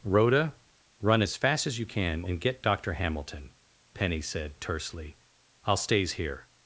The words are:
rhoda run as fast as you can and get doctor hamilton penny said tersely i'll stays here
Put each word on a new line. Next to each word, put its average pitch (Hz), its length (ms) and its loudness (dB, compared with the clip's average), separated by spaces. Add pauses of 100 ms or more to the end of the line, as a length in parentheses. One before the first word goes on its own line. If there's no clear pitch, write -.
rhoda 120 500 4 (480)
run 110 200 6
as 98 180 0
fast 147 320 0
as 120 120 -4
you 113 80 -4
can 87 380 -2
and 90 160 -2
get 127 220 -2
doctor 98 320 0
hamilton 78 560 -4 (440)
penny 85 260 -2
said 76 400 -8
tersely 78 560 -8 (480)
i'll 98 120 2
stays 98 360 0
here 73 340 -8 (180)